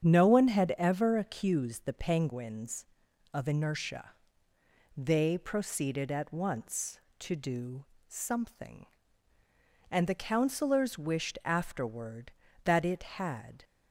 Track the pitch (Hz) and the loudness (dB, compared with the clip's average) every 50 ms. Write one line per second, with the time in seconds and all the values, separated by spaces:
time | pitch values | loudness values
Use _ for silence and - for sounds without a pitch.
0 | - 165 165 175 180 202 240 254 262 254 214 208 185 165 - - 175 175 185 185 | 6 6 8 8 8 10 8 8 8 6 4 4 2 2 2 2 2 2 4 4
1 | 226 226 226 220 196 - - - - 190 180 147 127 117 113 - _ 139 131 - | 2 2 2 0 -2 -4 -8 -2 0 2 2 2 0 -2 -6 -6 _ -8 -6 -4
2 | - - 170 165 165 143 120 123 120 113 110 110 113 120 - - - _ _ _ | -2 0 2 2 2 0 -2 -6 -8 -8 -8 -8 -8 -8 -10 -12 -12 _ _ _
3 | _ _ _ _ _ _ - 135 127 151 147 147 156 151 151 - - - 131 123 | _ _ _ _ _ _ -6 -4 -2 0 0 0 0 0 -2 -4 -6 -8 -8 -10
4 | - - - _ _ _ _ _ _ _ _ _ _ _ _ _ _ _ - 143 | -14 -16 -20 _ _ _ _ _ _ _ _ _ _ _ _ _ _ _ -12 -8
5 | 131 147 160 156 156 160 170 175 - - - 208 196 - - - 147 135 123 139 | 0 2 2 4 4 2 0 -2 -4 -4 -4 -4 -4 -4 -4 -4 -2 -2 -2 -2
6 | 139 135 143 143 147 - - 160 185 202 143 220 - - - - - - - - | -4 -4 -4 -4 -4 -6 -6 -4 -2 -2 -2 -4 -6 -8 -8 -8 -6 -8 -10 -16
7 | _ _ _ _ - - 180 151 135 139 127 123 120 123 127 135 139 _ _ _ | _ _ _ _ -6 -6 -6 -4 -4 -6 -6 -4 -6 -8 -10 -12 -14 _ _ _
8 | _ _ - - - - 240 240 233 - _ _ - - 58 - 50 _ _ _ | _ _ -10 -10 -4 -4 -2 -4 -4 -6 _ _ -16 -14 -14 -20 -20 _ _ _
9 | _ _ _ _ _ _ _ _ _ _ _ _ _ _ _ _ _ - - 185 | _ _ _ _ _ _ _ _ _ _ _ _ _ _ _ _ _ -4 0 0
10 | 175 180 190 - - - 220 233 254 269 - - 302 277 277 269 269 233 - - | 0 0 -2 -6 -4 0 2 2 2 2 0 -2 0 2 2 2 2 0 -4 -6
11 | 147 156 165 160 - - - - - - 170 175 180 - - - 131 113 110 117 | -2 -2 -2 -2 -2 -6 -8 -8 -2 0 0 0 -2 -4 -6 -6 -6 -6 -6 -8
12 | 117 113 113 117 123 - _ _ _ _ _ - _ - 170 170 160 180 180 - | -10 -10 -12 -12 -16 -18 _ _ _ _ _ -4 _ 4 4 4 4 0 -2 -2
13 | - - - - 190 170 135 110 113 113 113 123 - _ _ _ _ _ | -6 -14 -8 -6 -4 -4 -4 -8 -10 -16 -20 -20 -20 _ _ _ _ _